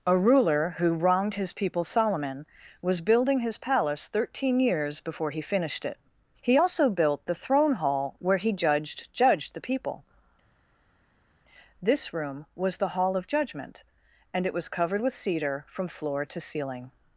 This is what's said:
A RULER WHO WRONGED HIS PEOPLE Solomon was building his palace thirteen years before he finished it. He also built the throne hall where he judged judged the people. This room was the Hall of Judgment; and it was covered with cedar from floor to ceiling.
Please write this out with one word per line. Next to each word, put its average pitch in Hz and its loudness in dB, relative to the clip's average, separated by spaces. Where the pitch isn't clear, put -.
A 185 4
RULER 180 4
WHO 170 4
WRONGED 185 2
HIS 190 -2
PEOPLE 175 -2
Solomon 156 0
was 175 0
building 247 4
his 233 -4
palace 180 0
thirteen 254 0
years 156 0
before 160 -4
he 147 -6
finished 175 -2
it. - -6
He 247 4
also 320 4
built 156 0
the 175 -2
throne 285 2
hall 139 -2
where 185 0
he 208 0
judged 151 -2
judged 233 2
the - -10
people. 254 -6
This 247 0
room 147 -6
was 185 -2
the 190 0
Hall 190 0
of 180 -6
Judgment; - -6
and 185 -2
it - -2
was 175 -2
covered 175 -2
with 247 -2
cedar 151 -4
from 185 -6
floor 143 -4
to - -8
ceiling. 127 -4